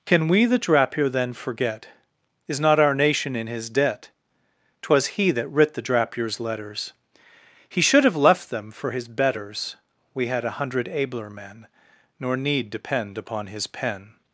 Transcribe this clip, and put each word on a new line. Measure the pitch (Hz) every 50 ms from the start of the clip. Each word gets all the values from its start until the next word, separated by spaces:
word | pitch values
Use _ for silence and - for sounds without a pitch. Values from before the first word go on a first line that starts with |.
| _
Can | - 185 165 160
we | 160 175 208 240
the | 233 247 247
Drapier | - - 160 143 131 - - 156 143 135
then | 127 131 127 123 120
forget? | - - 131 117 - 131 117 110 110 - - - _ _ _ _ _ _ _ _ _ _
Is | - 151 139
not | 151 156 156 151
our | 151 147 139
nation | 139 147 151 147 - - 143 127
in | 117 113
his | 110 120 117 110 113
debt? | 113 139 143 131 104 - - - _ _ _ _ _ _ _ _ _ _ _ _ _ _
'Twas | - - 156 139 131
he | - - - 202 185
that | 139 117 123 151
writ | 143 147 151 151 -
the | -
Drapier's | 110 - 127 120 113 - - 120 117 113 104 -
letters! | 117 113 110 107 104 104 107 - - - _ _ _ _ _ _ _ _ _ _ _ _ _ _ _
"He | _ - 180
should | 156 - - 285 285
have | 254 175
left | 151 143 156 185 - - -
them | 127 110 104 107
for | 107 - - 131
his | 110 127 117
betters, | 117 113 123 135 135 123 107 104 101 104 - - - - _ _ _ _ _ _ _ _
We | 135 123
had | 117 127 123 117
a | 113
hundred | 101 - 143 131 123 127 120
abler | 185 185 139 139 131 127 117 107 104
men, | 104 101 101 98 104 113 110 _ _ _ _ _ _ _ _ _ _
Nor | _ 131 127 127
need | 131 135 143 147 139 117 104
depend | 110 110 - - 143 127 107 101 98
upon | 110 101 - 113 107 104
his | 95 104 107 101
pen. | - - - - 123 104 95 98 107 110 _ _ _